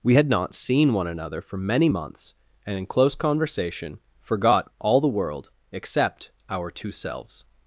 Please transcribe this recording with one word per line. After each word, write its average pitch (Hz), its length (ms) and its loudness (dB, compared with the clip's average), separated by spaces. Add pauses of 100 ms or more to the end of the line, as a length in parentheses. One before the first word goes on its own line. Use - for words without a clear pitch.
We 123 120 6
had 147 160 6
not 90 240 0
seen 135 400 2
one 90 140 0
another 80 340 -6
for - 160 -10
many 117 320 2
months, - 480 -4 (300)
and 101 120 -4
in 95 80 -6
close 131 300 2
conversation 104 840 -4 (240)
forgot 101 480 2 (100)
all 120 220 4
the 151 60 0
world 85 420 -4 (220)
except - 580 -4 (200)
our 90 200 -6
two 101 220 -10
selves. - 560 -12 (180)